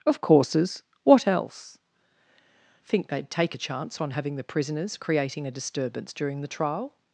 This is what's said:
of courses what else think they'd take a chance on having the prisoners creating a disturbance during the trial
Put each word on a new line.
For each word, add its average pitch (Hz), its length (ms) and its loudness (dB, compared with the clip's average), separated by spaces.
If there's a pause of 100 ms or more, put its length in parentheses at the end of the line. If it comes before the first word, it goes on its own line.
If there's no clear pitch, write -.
of 302 160 2
courses 160 600 4 (200)
what 269 240 8
else - 500 -4 (1080)
think 196 220 0
they'd 139 220 -6
take 170 260 0
a - 40 -12
chance - 420 -8
on 147 120 -2
having 143 260 -4
the 135 80 -6
prisoners 151 540 -4
creating 143 500 -2
a 131 40 -6
disturbance 127 640 -8
during 143 280 -6
the 143 60 -8
trial 165 480 -6 (180)